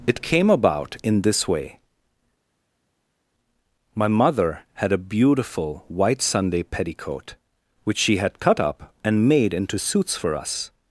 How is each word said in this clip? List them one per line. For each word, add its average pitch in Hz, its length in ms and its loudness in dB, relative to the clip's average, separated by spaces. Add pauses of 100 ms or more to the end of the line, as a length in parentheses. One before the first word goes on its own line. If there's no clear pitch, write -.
It - 160 -2
came 180 260 2
about 90 540 2
in 107 180 2
this 104 260 0
way. 73 320 -4 (2250)
My 107 140 0
mother 107 560 2 (100)
had 98 180 -2
a 95 60 2
beautiful 104 920 0
white 95 340 0
Sunday 90 420 0
petticoat, - 720 -8 (480)
which 104 140 -2
she 110 180 2
had 95 240 -2
cut 208 200 2
up - 320 -4 (120)
and 110 240 2
made 127 260 2
into 95 240 -4
suits - 380 -2
for 78 200 -2
us. - 360 -8 (200)